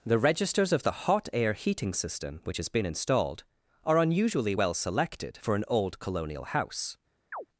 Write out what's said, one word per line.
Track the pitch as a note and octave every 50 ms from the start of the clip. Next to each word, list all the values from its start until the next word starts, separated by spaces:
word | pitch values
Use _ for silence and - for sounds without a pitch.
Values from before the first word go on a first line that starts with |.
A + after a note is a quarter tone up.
| _
The | A#2 A2+
registers | A2+ A2+ D3 E3+ - G3+ F#3 - - G3 F3+ F3
of | C#3
the | - G2 - - -
hot | - F#3+ G#3+ - -
air | - A#2 A#2 G#2+ G#2
heating | - - - G3+ - A2 G2 F2
system | - - E2 - - D#2 C#2+ C#2+ D#2+ -
which | - F2
has | - E2+ -
been | - A#2 G2+
installed | F2 D#2+ - - - C3+ A#2 F2 C#2 C#2 - - _ _ _ _ _ _ _ _
are | - D#3 E3
unusually | E3 E3 E3 F#3 A3 A#3 - D3 A2+ G#2
well | G2 G#2 G2+ F2+ F2
selected | - - F#2 F2+ A#2+ E3 - - - - B1 - -
for | - - G#2
an | G#2 G#2+ -
old | A#2+ A2+ G2 F#2 - -
Colonial | - G#2 F#2 E2+ D#2+ D2+ D2+ C2+ B1+
house. | - - D3 G2+ - - - - - - _ _ _ _ _ _ _ - D#4 D#4+ _ _